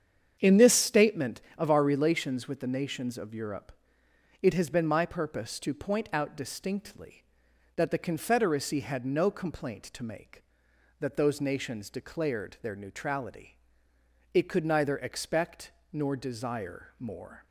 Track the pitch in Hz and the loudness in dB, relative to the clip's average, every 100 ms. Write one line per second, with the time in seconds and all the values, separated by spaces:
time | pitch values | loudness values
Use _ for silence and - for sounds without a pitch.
0 | _ _ _ _ 196 196 240 - - 208 | _ _ _ _ 6 10 10 8 4 6
1 | 220 - 127 - - - 160 147 143 139 | 6 4 -6 -6 -18 -4 4 4 6 4
2 | 156 165 147 127 117 131 127 131 139 - | 2 2 -2 -6 -6 -6 -4 -4 -4 -6
3 | 123 120 107 110 107 101 - - _ _ | -8 -8 -10 -8 -8 -8 -12 -20 _ _
4 | _ _ _ _ 190 165 156 170 160 151 | _ _ _ _ 2 4 0 0 2 0
5 | 170 175 156 117 113 - - 135 - 208 | 0 -4 -6 -6 -8 -8 -6 -6 -4 -4
6 | 220 156 147 156 131 - 190 202 - - | -2 -4 -4 -8 -12 -8 -6 -6 -8 -18
7 | 82 - _ _ _ _ _ - 165 160 | -20 -20 _ _ _ _ _ -2 -2 0
8 | - 160 - 233 208 147 - 147 127 135 | -2 -4 0 2 2 0 -2 -4 -4 -6
9 | 127 143 196 202 180 - 143 98 - - | -2 0 0 0 -8 -6 -10 -10 -16 -12
10 | 117 104 - - _ _ _ _ _ _ | -10 -12 -18 -20 _ _ _ _ _ _
11 | 147 - 147 135 139 135 - 110 101 127 | -6 2 2 2 -2 -2 -4 -8 -8 -12
12 | - - 156 117 95 - 113 101 101 - | -10 -4 -2 -2 -6 -8 -8 -8 -12 -8
13 | 151 139 113 - - _ _ _ _ _ | -6 -4 -6 -14 -20 _ _ _ _ _
14 | _ _ _ 185 170 185 160 156 143 139 | _ _ _ 0 2 -2 2 2 2 -2
15 | 123 - - 160 170 - - _ _ 151 | -6 -10 -2 0 -2 -8 -20 _ _ -4
16 | 143 135 131 117 123 120 90 90 - _ | -4 -4 -6 -6 -6 -6 -8 -12 -18 _
17 | 117 87 95 - _ | -10 -10 -14 -20 _